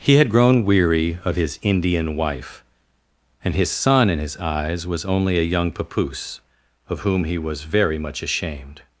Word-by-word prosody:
He 140 - +7
had 145 -6 +6
grown 120 0 +5
weary 85 -4 +2
of 90 - -2
his 80 -4 -2
Indian 90 -5 0
wife, 75 -7 -5 0.8
and - - 0
his - - +1
son 135 -5 +4
in 85 - 0
his 75 0 -5
eyes 80 +1 -4
was 85 -1 -4
only 95 -1 +1
a 85 +1 0
young 85 -1 0
papoose, - - -5 0.5
of - - -5
whom 95 -4 0
he 85 +2 -3
was 80 -3 -5
very 80 -2 +1
much 75 -2 -7
ashamed. 75 -3 -5
85 Hz, 175 wpm, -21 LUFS, 80-95 Hz, 0.8 s, He